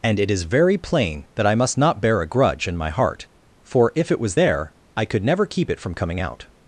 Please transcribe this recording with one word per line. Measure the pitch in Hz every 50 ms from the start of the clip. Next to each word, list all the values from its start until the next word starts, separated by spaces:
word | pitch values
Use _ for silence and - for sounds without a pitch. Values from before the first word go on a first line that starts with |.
| -
And | 117 107 98
it | 101 98
is | 104 92 85
very | 80 117 139 170 185 202
plain | 196 - - - 151 113 82 76 73 - _ _
that | - 107
I | 104 107
must | 113 127 131 -
not | 127 143 165 - 101
bear | 98 113 113 98
a | 82
grudge | 78 - 123 135 98 67 - -
in | 92 87
my | 85 80 78
heart; | 80 120 127 85 - - - _ _ _ _ _ _ _
for | _ - - 131 117 113 -
if | 156 165 -
it | 175 -
was | 117 104
there, | 90 156 180 160 87 73 78 - _ _ _ _ _
I | 110 110
could | - - 107 95
never | 127 175 190 208
keep | - - 185 160 -
it | 90 -
from | - 101 85
coming | - 98 85 85 92
out. | 92 71 60 - - - _ _ _